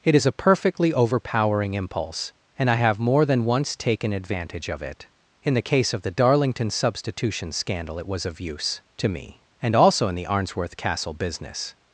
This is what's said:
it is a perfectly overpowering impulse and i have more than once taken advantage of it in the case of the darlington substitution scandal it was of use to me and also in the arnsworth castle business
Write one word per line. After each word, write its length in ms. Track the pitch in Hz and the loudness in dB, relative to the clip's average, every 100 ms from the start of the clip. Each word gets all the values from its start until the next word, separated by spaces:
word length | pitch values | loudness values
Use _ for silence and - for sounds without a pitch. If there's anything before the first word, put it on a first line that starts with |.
it 120 | 160 | 6
is 100 | 147 | 4
a 60 | 123 | 4
perfectly 600 | - 190 185 190 - 170 | 2 4 4 2 2 2
overpowering 840 | 156 117 120 - 113 107 104 101 | 4 2 2 0 2 2 2 0
impulse 580 | 98 95 - 80 - - _ _ - | -2 -4 -4 -6 -8 -12 _ _ -2
and 140 | 127 | 0
i 40 | |
have 220 | 120 120 104 | 4 2 2
more 260 | 117 139 | 2 4
than 220 | 147 127 | 4 2
once 300 | 117 123 139 | 2 0 -2
taken 380 | - 127 110 110 | -4 -2 0 -2
advantage 540 | 98 92 95 82 85 85 | -4 -4 -6 -6 -10 -8
of 140 | 76 | -8
it 240 | 71 - - _ _ _ | -8 -12 -20 _ _ _
in 100 | 156 | 0
the 80 | 123 | 0
case 320 | - 139 120 | 2 0 2
of 80 | 110 | -2
the 80 | 98 | -4
darlington 640 | 90 123 143 139 - 110 | 2 4 4 2 0 -4
substitution 800 | - 123 98 - - 120 - 85 | 0 -2 -2 -10 -4 -4 -4 -8
scandal 480 | - - 90 82 80 | -6 -6 -6 -6 -8
it 80 | 87 | -6
was 180 | 95 | -4
of 140 | 90 80 | -6 -6
use 420 | 87 73 - - _ - | -10 -6 -6 -6 _ -2
to 100 | 110 | -2
me 340 | 80 - - _ _ | -2 -10 -20 _ _
and 140 | 120 | 2
also 340 | 113 180 - 104 | 6 6 6 -2
in 60 | |
the 120 | 87 87 | -2 0
arnsworth 520 | 101 95 - 87 - | 0 0 -4 -6 -4
castle 340 | 104 82 85 | -4 -4 -6
business 640 | 78 90 - 76 - - _ _ | -4 -6 -6 -12 -10 -12 _ _